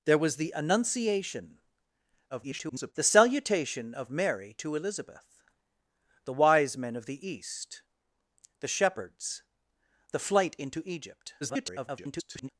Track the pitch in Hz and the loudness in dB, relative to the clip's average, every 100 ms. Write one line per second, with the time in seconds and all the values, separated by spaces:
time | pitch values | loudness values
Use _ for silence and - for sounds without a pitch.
0 | - 151 160 139 160 - 151 208 240 247 | 6 4 4 0 -4 -4 2 2 2 -2
1 | 226 202 185 117 85 - _ _ _ _ | 0 -2 -4 -10 -12 -20 _ _ _ _
2 | _ _ _ 131 139 131 160 127 127 - | _ _ _ -10 -8 -8 -8 -8 -8 0
3 | 147 208 240 285 277 196 135 135 117 135 | 6 8 8 4 0 0 0 -6 -8 -10
4 | 120 143 190 107 101 - 156 151 190 202 | -6 -2 0 -2 -8 -10 -6 -4 -4 -8
5 | - - _ _ _ _ _ _ _ _ | -12 -18 _ _ _ _ _ _ _ _
6 | _ _ - 131 151 156 139 131 123 120 | _ _ -8 6 8 8 4 -2 -6 -6
7 | 117 143 190 120 - - - - _ _ | -8 -10 -8 -10 -10 -12 -14 -18 _ _
8 | _ _ _ _ - _ 143 - 190 - | _ _ _ _ -20 _ -6 2 0 0
9 | 92 _ - - _ _ _ _ _ _ | -14 _ -10 -10 _ _ _ _ _ _
10 | _ 143 - 202 185 - 139 160 180 170 | _ -6 2 2 2 -4 -8 -8 -8 -10
11 | 101 - - - 143 269 - - 127 135 | -10 -18 -20 -10 -4 -4 -4 -10 -8 -10
12 | 143 - - - 135 | -8 -10 -10 -12 -12